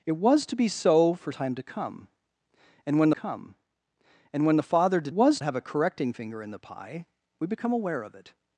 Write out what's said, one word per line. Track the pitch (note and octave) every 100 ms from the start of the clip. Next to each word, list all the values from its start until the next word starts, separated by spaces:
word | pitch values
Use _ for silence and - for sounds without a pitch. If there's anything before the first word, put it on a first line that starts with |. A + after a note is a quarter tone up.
It | -
was | D#3+ G#3 D4 -
to |
be | B3 A3+
so | - F#3+ D#3+ E3+
for | F3 -
time | - C3+
to | B2+
come | - - C3 - F#2+ _ _ _ _ _ _ _ -
and | D3+
when | D#3
come | D3+ G3+ A2 F#2+ _ _ _ _ _ _ _ _
and | D3
when | D#3 D#3
the |
father | C#3+ E3+ F#3 F#3
did | C#3+
was | F3 C4 D4
have | D3 B2+
a |
correcting | - D3 E3+ - C3
finger | A#2 A2 A2
in | G#2
the | G2+
pie | - F#2+ G2 D#3+ E3+ _ _ _
we | E3+
become | A3 A#3
aware | A#3+ F#3+ D3
of | G#2
it. | G2 - _ _